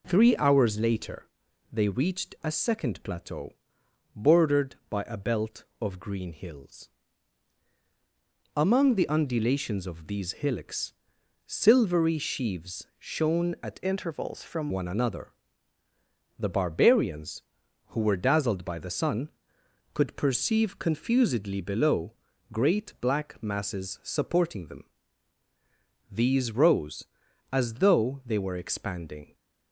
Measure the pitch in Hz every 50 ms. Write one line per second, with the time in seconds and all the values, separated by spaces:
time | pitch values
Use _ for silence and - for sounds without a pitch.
0 | _ - - 190 233 240 254 - - 143 143 139 123 113 104 107 110 117 117 107
1 | - - - - - _ _ _ _ _ _ _ _ _ - 110 107 104 95 117
2 | 147 185 185 - - _ - _ - 151 - - - - 220 - - 123 92 -
3 | _ - 90 90 _ - 87 76 71 - - _ _ _ _ _ _ _ _ _
4 | _ _ _ 104 107 143 165 175 165 143 143 143 139 131 - _ _ _ 107 101
5 | 101 - 110 104 98 120 113 107 107 110 _ - - _ _ _ 117 101 92 90
6 | - 101 98 95 92 87 80 - - 87 78 69 - - - - - _ _ _
7 | _ _ _ _ _ _ _ _ _ _ _ _ _ _ _ _ _ _ _ _
8 | _ _ _ _ _ _ _ _ _ _ _ 147 156 185 226 262 285 277 233 190
9 | 180 - 151 156 156 131 123 117 110 120 135 139 - - 107 98 87 92 82 82
10 | 80 82 101 101 92 87 - - 147 147 123 85 71 - - - - - _ _
11 | _ _ _ _ _ _ _ _ _ - - - - 208 247 262 226 180 175 170
12 | 160 165 165 151 - - - - 131 107 92 85 85 92 - - - _ _ _
13 | - - - - 156 156 165 170 175 175 170 - - 110 - - - 185 190 196
14 | - 170 151 - 113 - - - - - - 165 151 147 139 92 90 90 90 110
15 | 123 117 95 78 - - _ _ _ _ _ _ _ _ _ _ _ _ _ _
16 | _ _ _ _ _ _ _ - 110 98 87 101 92 87 80 - 170 226 262 226
17 | 135 92 76 76 80 - - - _ _ _ _ _ _ _ _ _ _ - 117
18 | 107 107 101 90 92 127 147 160 135 123 104 90 87 92 85 82 82 90 - -
19 | 165 156 110 110 143 156 _ _ _ _ _ _ _ _ _ _ _ _ _ -
20 | 143 - - - - 139 123 - - - 220 220 220 196 - _ - 170 156 -
21 | - - 233 254 254 170 127 110 101 101 98 98 87 98 98 110 139 156 123 87
22 | 80 104 _ _ _ _ _ _ _ _ 110 110 123 156 202 208 208 - - _
23 | - 123 139 147 151 - - - - 104 101 101 98 - - 98 95 98 - -
24 | _ - - - 135 - - 180 175 - - 101 82 73 73 - - _ _ _
25 | _ _ _ _ _ _ _ _ _ _ _ _ _ _ _ _ _ _ _ _
26 | _ _ 101 104 120 131 131 135 127 117 104 117 147 175 147 87 76 76 - -
27 | - _ _ _ _ _ _ _ _ _ - 135 123 117 113 120 180 202 180 123
28 | 110 123 139 139 131 123 113 104 95 95 90 90 87 - - - - 98 92 87
29 | 85 78 78 76 73 - _ _ _ _ _ _ _ _